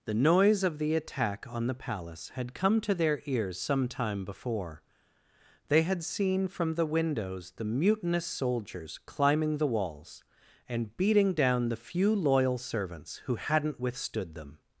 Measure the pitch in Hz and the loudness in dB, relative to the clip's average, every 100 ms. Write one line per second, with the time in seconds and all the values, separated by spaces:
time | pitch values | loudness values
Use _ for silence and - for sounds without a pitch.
0 | - 107 147 180 202 208 185 151 151 156 | -2 2 4 6 4 4 0 -2 -2 -2
1 | 156 - 110 101 120 117 117 127 - 101 | -4 -2 -2 -2 -8 -4 -2 -4 -6 -6
2 | 85 80 - - 123 - 196 220 214 180 | -6 -10 -10 -8 -8 0 2 2 0 0
3 | 160 147 - 127 98 90 - 139 127 - | 2 0 0 0 0 -4 -2 0 0 -2
4 | 113 98 95 - 123 110 85 76 _ _ | -2 -2 -4 -6 -4 -4 -4 -10 _ _
5 | _ _ _ _ _ _ _ 156 160 185 | _ _ _ _ _ _ _ 2 2 -2
6 | 160 - 190 185 185 - 165 160 156 160 | -4 -2 0 2 -2 -2 -2 0 0 2
7 | 160 131 95 95 87 - 107 120 185 214 | 0 0 -2 -6 -8 -6 -2 2 2 2
8 | 175 175 - - 127 123 101 90 80 - | 0 -2 -2 -2 0 0 -4 -10 -10 -14
9 | - - 143 151 156 151 147 113 90 76 | -14 2 2 4 0 0 2 2 0 -4
10 | - - _ _ _ _ - 120 110 - | -16 -20 _ _ _ _ -6 -4 -4 0
11 | 196 208 196 156 131 123 120 113 - 170 | 4 6 4 4 4 4 2 -2 -4 2
12 | 202 214 151 135 131 127 - 113 92 82 | 2 4 4 4 4 0 -2 -4 -4 -6
13 | 78 - - 117 - 156 151 139 123 123 | -12 -10 -4 -2 2 0 0 -2 -4 -4
14 | - 113 90 80 71 76 _ _ | -6 -4 -6 -8 -12 -16 _ _